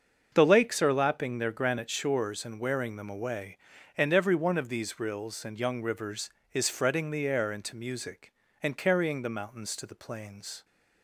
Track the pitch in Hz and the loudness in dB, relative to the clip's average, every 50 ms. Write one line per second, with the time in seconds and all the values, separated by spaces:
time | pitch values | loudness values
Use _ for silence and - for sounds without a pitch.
0 | _ _ _ _ _ _ _ 170 156 151 196 226 240 233 - - 170 143 135 135 | _ _ _ _ _ _ _ 6 10 10 10 8 8 4 0 2 2 4 4 4
1 | 139 143 151 - 143 127 120 120 117 113 110 - 131 127 123 117 113 - - - | 2 2 0 -2 -4 -4 -2 -2 -2 -2 -2 0 0 0 0 0 -4 -6 -6 -2
2 | - 143 139 127 110 104 104 - - 120 110 107 117 127 139 135 123 117 107 104 | 0 0 0 2 0 -2 -4 -8 -10 -10 -8 -6 -4 -2 -2 -2 -2 -4 -6 -8
3 | 104 104 98 98 113 123 120 104 98 98 92 _ _ - - - - - _ - | -10 -10 -8 -6 -4 -4 -4 -6 -8 -10 -16 _ _ -20 -20 -20 -20 -12 _ 0
4 | 147 147 165 190 180 196 180 151 156 180 180 160 135 117 123 113 110 104 - - | 2 4 4 4 6 4 2 4 4 2 2 2 0 -2 -4 -4 -4 -4 -4 -4
5 | 117 110 104 104 107 113 104 - - 113 110 104 120 123 127 120 110 113 110 107 | -4 -4 -2 -4 -6 -8 -10 -10 -10 -10 -4 -2 -2 -2 -2 -2 -2 -2 -2 -2
6 | 110 104 104 107 - - _ _ _ _ _ 135 120 - - - 131 131 139 165 | -4 -6 -6 -6 -10 -10 _ _ _ _ _ 0 0 0 0 2 2 2 2 2
7 | 156 151 151 151 143 139 135 123 110 107 104 104 104 - 123 117 117 123 127 117 | -2 -2 -4 -2 -2 0 2 2 0 0 -2 -6 -8 -10 -10 -8 -8 -6 -6 -6
8 | - - 92 _ - - _ _ _ _ _ _ - 151 131 - - 190 185 180 | -8 -10 -12 _ -20 -20 _ _ _ _ _ _ -4 -4 -4 0 2 2 4 4
9 | 175 156 147 135 120 117 113 104 104 104 123 117 107 - - - - 117 - _ | 2 0 -2 -2 -4 -4 -4 -6 -8 -8 -10 -10 -8 -8 -8 -8 -10 -14 -16 _
10 | - - 120 110 107 104 101 101 - - - - _ _ _ _ _ _ _ _ | -12 -12 -10 -10 -10 -14 -16 -14 -14 -14 -14 -14 _ _ _ _ _ _ _ _